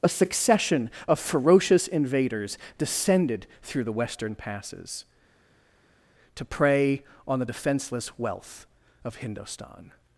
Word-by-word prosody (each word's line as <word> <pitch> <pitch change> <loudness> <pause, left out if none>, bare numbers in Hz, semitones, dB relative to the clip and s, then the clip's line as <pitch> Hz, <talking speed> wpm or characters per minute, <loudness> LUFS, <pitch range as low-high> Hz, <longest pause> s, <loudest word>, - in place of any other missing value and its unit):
A 175 - +6
succession 185 - +3 0.2
of 155 -2 +3
ferocious 175 +5 +5
invaders 130 - -1 0.2
descended 160 - +1 0.2
through 135 - -4
the 115 - -5
western 110 -1 -5
passes, 105 -1 -10 1.3
to - - -9
prey 140 -1 +2 0.2
on 135 -1 -1
the 125 - -2
defenseless 125 -1 -4
wealth - - -8 0.4
of - - -9
Hindostan. 100 -1 -12
140 Hz, 105 wpm, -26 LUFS, 115-160 Hz, 1.3 s, A